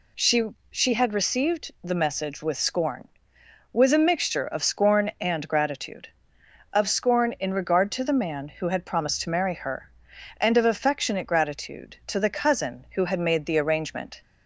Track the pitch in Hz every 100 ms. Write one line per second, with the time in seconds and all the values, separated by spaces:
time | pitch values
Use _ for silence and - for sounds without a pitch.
0 | _ - - 240 220 - _ - 254 226
1 | 247 202 - 247 294 339 - _ 175 175
2 | 151 - 151 139 156 147 - 180 160 123
3 | - _ _ _ - - _ 220 254 302
4 | 311 339 - 147 131 156 - - 202 208
5 | 208 - 180 165 147 156 147 139 - -
6 | - _ _ _ - - - 208 196 -
7 | 247 240 240 - 190 190 180 175 202 -
8 | 262 277 180 143 147 - 175 185 - 175
9 | 151 - 170 165 190 - 135 131 - -
10 | - - - - 220 233 226 214 269 285
11 | - 202 - 165 147 147 - - - -
12 | - 196 208 - 302 277 135 127 - -
13 | 175 180 170 165 151 156 147 160 156 123
14 | - - _ _